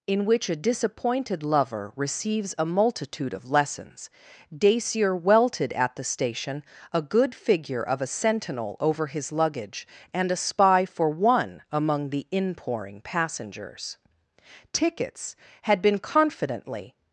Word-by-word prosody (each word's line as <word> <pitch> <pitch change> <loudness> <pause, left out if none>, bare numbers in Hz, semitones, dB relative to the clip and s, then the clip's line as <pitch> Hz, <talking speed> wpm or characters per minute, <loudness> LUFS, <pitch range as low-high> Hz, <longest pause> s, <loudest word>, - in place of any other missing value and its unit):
IN 195 +1 +1
WHICH 230 0 +2
A 170 - 0
DISAPPOINTED 230 - -1
LOVER 125 -9 0
RECEIVES 195 +9 -3
A 160 - +1
MULTITUDE 165 - -1
OF 125 - -14
LESSONS 145 0 -1 0.5
Dacier 205 +1 +3
welted 210 - +4
at 125 0 0
the 135 - -8
station, 135 +4 -3 0.3
a 170 - +2
good 235 - +2
figure 135 -8 0
of 130 +3 -2
a 135 - -2
sentinel 135 - -2
over 155 +1 0
his 150 0 -6
luggage 150 -10 -2 0.3
and 185 0 0
a 180 - +1
spy 190 0 +5
for 170 -4 0
one 220 +11 +2
among 150 -2 0
the 140 -1 -4
inpouring 125 - -4
passengers. 160 - -5 0.8
Tickets 335 +10 -2 0.3
had 210 -4 +3
been 205 0 +4
confidently 310 - -1
165 Hz, 130 wpm, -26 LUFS, 140-210 Hz, 0.8 s, spy